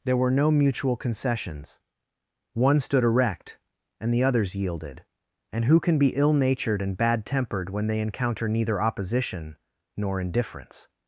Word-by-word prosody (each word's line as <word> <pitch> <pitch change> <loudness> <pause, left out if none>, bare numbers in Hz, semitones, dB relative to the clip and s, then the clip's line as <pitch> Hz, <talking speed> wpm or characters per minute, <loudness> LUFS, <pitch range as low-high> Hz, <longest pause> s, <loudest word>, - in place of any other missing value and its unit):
There 130 -1 +1
were 125 0 +2
no 140 +3 +3
mutual 140 -4 +2
concessions: 110 - -4 0.7
one 135 +5 +4
stood 135 -2 +1
erect, 120 -4 0 0.4
and 115 +3 -1
the 120 +2 +2
others 115 -8 +1
yielded: 85 -8 -6 0.5
and 115 +1 -2
who 160 +6 +6
can 165 -4 +2
be 140 -3 +3
ill 145 +2 +3
natured 130 -7 +1
and 95 -1 -3
bad 115 0 +1
tempered 105 -9 -3
when 105 +2 -3
they 110 0 -1
encounter 115 +1 -2
neither 110 -1 0
opposition 100 -7 -2 0.4
nor 95 -2 -2
indifference? 90 +7 -5
115 Hz, 150 wpm, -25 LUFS, 100-130 Hz, 0.7 s, who